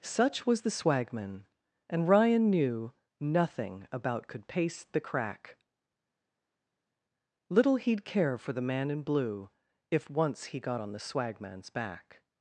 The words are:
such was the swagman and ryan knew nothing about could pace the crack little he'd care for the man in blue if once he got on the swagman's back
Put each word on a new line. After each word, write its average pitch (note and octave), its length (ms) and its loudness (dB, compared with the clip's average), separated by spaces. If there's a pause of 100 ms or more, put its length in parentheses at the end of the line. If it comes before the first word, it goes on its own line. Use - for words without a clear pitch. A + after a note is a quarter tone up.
such - 460 0
was A#3+ 160 2
the A3 80 0
swagman A2 720 -2 (420)
and E3 200 0
ryan A3+ 420 6
knew B2 420 2 (280)
nothing C3+ 720 -2
about A#2+ 360 -4
could A2 200 -14
pace - 380 -4
the D3+ 160 -2
crack - 560 -6 (1900)
little B3+ 280 6
he'd A3+ 280 0
care D3+ 320 0
for C3 160 -8
the A#2+ 80 -4
man C3 300 -2
in D3 120 -4
blue A#2+ 460 -2 (420)
if D#3 200 -2
once D3 420 -2
he C#3 80 -6
got B2 220 -4
on G#2 120 -8
the G#2 60 -8
swagman's G2+ 720 -6
back - 520 -10 (180)